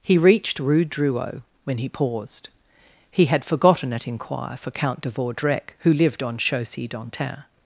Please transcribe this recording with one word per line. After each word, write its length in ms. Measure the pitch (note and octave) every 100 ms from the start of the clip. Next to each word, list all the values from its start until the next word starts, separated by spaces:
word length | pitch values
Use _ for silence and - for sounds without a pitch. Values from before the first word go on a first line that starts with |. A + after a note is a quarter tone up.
He 140 | - F3+
reached 420 | E3+ A3 - -
Rue 240 | C3+ D3+
Drouot 600 | D#3+ C#3+ C#3+ A#2+ - - - _
when 140 | - B2
he 100 | B2+
paused; 640 | - C3+ A2+ G#2+ - - _ _ _ _ _ _
he 160 | -
had 200 | D3 D3
forgotten 480 | - D#3 F3+ E3+ C3
at 140 | A#2 -
inquire 500 | A#2 - C3 - B2+
for 140 | -
Count 300 | - C#3+ B2
de 80 | C3
Vaudrec, 680 | A2+ B2 A#2 D3 C#3 - _
who 140 | E3
lived 300 | D3+ D#3+ -
on 140 | B2+ A#2
Chaussee 500 | - B2+ A#2 - A#2+
d'Antin. 560 | A2+ A#2 - C3+ C#3+ - _